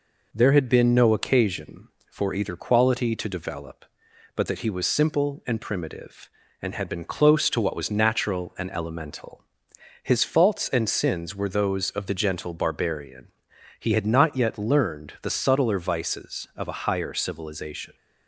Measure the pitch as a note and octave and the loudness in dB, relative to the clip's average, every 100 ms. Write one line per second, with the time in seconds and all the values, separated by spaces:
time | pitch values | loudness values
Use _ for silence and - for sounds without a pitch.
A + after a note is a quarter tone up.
0 | _ _ _ A2 B2+ D3 B2+ B2 A#2+ A#2+ | _ _ _ 4 6 6 4 4 6 6
1 | A#2 G#2+ - B2+ G#2+ - - F#2 A2 _ | 6 4 2 2 2 -2 -12 -18 -20 _
2 | _ - G2 E2+ G2+ F2 - A#2+ B2+ B2 | _ -4 -4 -2 -4 -6 2 4 4 2
3 | A#2+ A2 G#2 F#2 E2 D2 C#2 - - _ | -2 -2 -4 -4 -6 -8 -12 -16 -20 _
4 | _ _ _ - G2 F#2 A2+ F#2 F2 - | _ _ _ -4 -2 -2 -2 -2 -2 0
5 | D3+ D3+ C#3+ C#3 - A2+ - G2 D#2+ - | 0 0 -2 -4 -4 -4 -2 -4 -4 -10
6 | - - - _ _ _ F#2 - F#2+ E2+ | -14 -18 -20 _ _ _ -8 -6 -6 -6
7 | E2+ - D3+ D#3 - - G2 E2 E2 G#2 | -6 4 4 4 0 0 0 -2 -2 2
8 | A2 A2+ - F2+ F2 - F2+ - E2 E2 | 2 2 -2 -4 -4 -6 -6 -4 -4 -6
9 | D2+ - - - _ _ _ - - - | -8 -10 -16 -18 _ _ _ -20 -20 -14
10 | - B2 - E3 F#3+ - - B2+ A2 - | 0 0 2 4 4 2 -2 0 0 0
11 | D3 F2+ E2+ G2 G2+ G2+ G2+ G2 F#2 G2+ | 0 -2 -4 -4 -2 0 0 -2 -4 -6
12 | G2 F#2+ G2+ F#2 F2+ E2 E2+ D#2 E2+ D#2 | -4 -2 0 -2 -6 -2 -2 0 -2 -2
13 | C#2 C2 - _ _ _ - _ A#2 G#2+ | -8 -18 -20 _ _ _ -20 _ 0 0
14 | G2+ B2 D#3 C3+ A2+ - G#2+ C#3+ G2+ D2+ | 4 4 4 2 -2 0 0 2 2 -4
15 | D2+ - - - - C3+ A#2+ G2 F2+ E2+ | -12 -8 -6 -2 0 2 2 0 0 -2
16 | E2 - - - - - G2 - - F#2 | -4 -8 -10 -14 -14 -8 -8 -4 -2 -2
17 | D#2+ - - D#2+ D#2+ D#2 D#2 D2+ - _ | -2 -4 -6 -6 -8 -8 -10 -10 -12 _
18 | _ _ | _ _